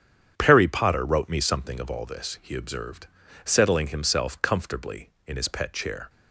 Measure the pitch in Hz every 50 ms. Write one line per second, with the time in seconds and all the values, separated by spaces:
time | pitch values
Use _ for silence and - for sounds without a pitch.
0 | _ _ _ _ _ _ _ - - - 147 123 95 80 - - 113 98 80 67
1 | 64 69 78 76 - - 82 78 - - - 67 65 - 62 64 62 64 64 58
2 | 58 58 - - - - - - _ - - 64 62 62 69 60 57 60 - -
3 | - - _ _ _ - - - - - - - 110 98 90 80 76 71 - 76
4 | 69 - - 69 60 - - - - - 107 95 - - - 64 - 53 50 50
5 | 55 _ _ _ _ - 69 64 62 - - - - - - - - 67 50 -
6 | - - _ _ _ _